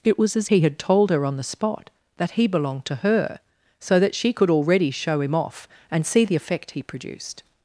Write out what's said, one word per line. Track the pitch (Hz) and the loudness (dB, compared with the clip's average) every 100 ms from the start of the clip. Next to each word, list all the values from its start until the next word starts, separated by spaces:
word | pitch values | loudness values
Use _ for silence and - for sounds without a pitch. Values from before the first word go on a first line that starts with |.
It | 220 214 | 2 2
was | 214 | 0
as | 226 208 | 0 2
he | 202 | 2
had | 156 143 | 2 0
told | - 196 208 | 0 2 4
her | 156 | 2
on | 139 135 | 0 -4
the | |
spot | 131 - 214 - - _ _ _ | -8 -6 -6 -6 -14 _ _ _
that | 175 | -4
he | - 233 | 0 0
belonged | 180 143 135 | 0 -2 -6
to | - 131 | -8 -4
her, | 202 220 - - _ _ _ _ | 0 0 -2 -8 _ _ _ _
so | - 185 | 2 4
that | 190 | 4
she | - 233 | 0 -2
could | - 190 | 2 2
already | 156 147 190 156 | 4 2 2 0
show | - - 151 | -2 -4 -2
him | 139 | 0
off | 160 - - - - _ | -2 -4 -10 -20 -20 _
and | 165 | -4
see | 156 233 | 2 2
the | 220 | 2
effect | 160 - 170 - | 0 -2 -8 -6
he | 143 | -12
produced. | - 131 - - - - _ _ | -10 -14 -14 -14 -14 -16 _ _